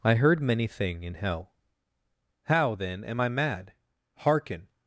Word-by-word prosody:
I 115 +1 +6
heard 150 +7 +5
many 115 -4 +1
thing 90 -5 -4
in 85 0 -8
hell. 85 -1 -5 0.9
How, 155 -6 +3
then, 95 -1 -6
am 115 +2 -4
I 125 - +3
mad? 120 -9 -2 0.4
Hearken! 105 - 0
115 Hz, 150 wpm, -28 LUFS, 95-140 Hz, 0.9 s, I